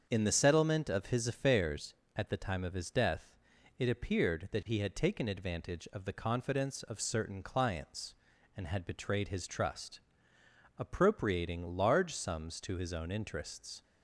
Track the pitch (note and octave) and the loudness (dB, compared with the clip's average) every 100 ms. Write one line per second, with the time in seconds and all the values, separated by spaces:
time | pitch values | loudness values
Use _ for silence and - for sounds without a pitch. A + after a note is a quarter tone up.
0 | _ A2+ G#2 - C#3+ D#3 D#3+ D#3 D3 F#2+ | _ 2 4 6 8 8 6 2 2 -2
1 | - B2 A#2 - C#3 A#2 E2 C#2+ - - | 0 0 0 2 4 6 4 -2 -8 -18
2 | _ - G#2 G2+ - F#2 F#2 F#2 E2+ - | _ -6 -4 -4 -2 -2 -2 -4 -2 2
3 | G#2 D#2 - _ _ _ - _ B2 A#2+ | 2 0 -6 _ _ _ -20 _ 0 0
4 | - G#3+ A2 E2 F#2+ G#2+ G#2 A2 G2+ - | 0 2 2 2 -2 -4 0 0 0 0
5 | E3+ - A#2+ F#2+ F#2 E2+ - F2 - G#2 | -2 0 -4 -2 -4 -4 -6 -8 -8 -8
6 | F#2 - A2+ B2 - C3+ C3+ - - A2 | -8 -4 -2 -2 0 -2 -2 -6 -10 -6
7 | - A2+ G2+ G2 - C3 B2+ E2 C2+ - | -2 -2 -2 -6 -4 0 2 0 -8 -12
8 | - - _ _ _ - F2+ G2 E2+ - | -12 -16 _ _ _ -10 -4 -4 -4 -8
9 | - G2+ G2+ G2 - - F#2+ - - - | -2 -2 0 -4 -6 -2 -2 -2 -14 -16
10 | _ _ _ _ - - - - B2 - | _ _ _ _ -20 -20 -20 -12 -10 4
11 | F#3+ A3 A2+ F2+ E2+ E2+ F2 F2+ G2+ D#3+ | 4 4 2 2 0 -2 -4 2 4 4
12 | F3 - - D#2+ D#2+ - - F2+ F2 E2+ | 2 -4 -4 -4 -6 -8 -6 -4 -2 -4
13 | E2 G#2 G#2+ D#2 - - - - _ _ | -2 -4 -4 -6 -8 -12 -14 -16 _ _